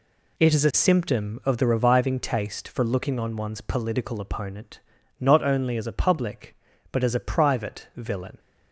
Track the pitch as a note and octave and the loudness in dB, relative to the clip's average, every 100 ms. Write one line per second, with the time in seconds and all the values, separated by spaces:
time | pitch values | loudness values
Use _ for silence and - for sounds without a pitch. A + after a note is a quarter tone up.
0 | _ _ _ _ E3 D3 D3 - - F3+ | _ _ _ _ 2 4 2 2 2 2
1 | E3+ A#2 G#2 A2 - A#2+ B2 A#2 A#2+ B2+ | 2 -2 -2 -4 -2 0 2 4 4 4
2 | B2+ B2+ - A2+ G#2 - - - A#2 B2 | 2 -4 -2 -2 -2 -8 -8 -2 0 0
3 | - B2+ A2+ A2 G#2+ G#2+ - B2+ A2+ A2+ | -2 -4 -4 -4 -6 -6 -4 -2 0 -2
4 | - A2 G2+ - G2 G2+ A2+ - _ _ | -4 -8 -6 -6 -6 -8 -14 -20 _ _
5 | _ _ B2+ D3+ C#3+ C3+ B2+ A#2 A2 - | _ _ 4 4 4 0 0 -2 -4 0
6 | - D#3+ A#2 - - _ _ _ _ C3 | 0 2 -2 -6 -20 _ _ _ _ 0
7 | A#2+ A#2 - - D3 B2+ G#2 - - - | 0 0 -2 2 2 2 -4 -10 -16 -12
8 | A2 G2 F#2+ - _ _ _ | -8 -6 -8 -16 _ _ _